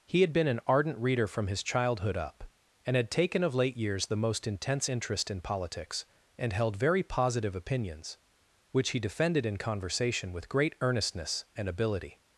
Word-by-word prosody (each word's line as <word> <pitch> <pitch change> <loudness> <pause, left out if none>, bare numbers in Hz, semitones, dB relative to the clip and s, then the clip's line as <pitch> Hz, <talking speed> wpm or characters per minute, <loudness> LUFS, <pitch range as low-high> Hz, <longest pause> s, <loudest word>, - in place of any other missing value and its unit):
He 180 +1 +4
had 185 -5 +6
been 165 -2 +4
an 120 -4 +1
ardent 150 +3 +4
reader 120 -1 +2
from 105 +2 -3
his 100 -1 -2
childhood 120 -6 +1
up, 90 - -7 0.4
and 125 - +1
had 120 -3 +2
taken 180 +3 +3
of 170 -7 +1
late 130 0 +2
years 100 -4 -1
the 110 - -1
most 110 0 0
intense 135 +7 0
interest 115 -6 -1
in 95 -3 -5
politics 90 -2 -5 0.3
and 120 -3 -2
held 110 0 0
very 180 - +4
positive 120 - 0
opinions, 95 - -5 0.5
which 130 0 +2
he 130 - 0
defended 145 - +1
in 105 -3 -1
conversation 105 -1 -1
with 85 -1 -10
great 145 +4 +2
earnestness 125 -6 0
and 105 - -4
ability. 100 +1 -3
115 Hz, 180 wpm, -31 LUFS, 100-130 Hz, 0.5 s, had